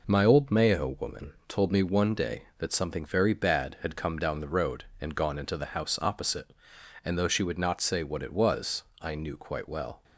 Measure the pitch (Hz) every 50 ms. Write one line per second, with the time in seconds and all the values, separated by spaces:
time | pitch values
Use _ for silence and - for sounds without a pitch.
0 | - - 101 101 101 110 127 147 139 - 104 110 113 110 98 80 71 65 67 -
1 | - - - - - 73 - - _ - - - 98 87 98 98 95 87 98 101
2 | 101 104 110 - 73 57 55 - - - _ _ 82 - - - 92 85 82 85
3 | 76 - - 92 95 107 104 - - 90 82 71 65 - - - - 82 - -
4 | - 85 82 80 85 80 78 76 76 71 80 90 85 69 64 - - - - -
5 | - 78 73 - 90 76 71 73 71 - 90 78 73 - - 87 78 - - -
6 | - 104 98 - 82 - - - - _ - _ _ - - - - - - -
7 | _ 87 87 87 90 87 - - 101 87 82 85 90 90 90 - - - 95 87
8 | 80 71 73 71 67 58 - 92 113 107 71 58 - - - - - _ _ -
9 | - 82 78 76 78 76 65 - - - 73 67 - - 78 80 65 60 - -
10 | _ _ _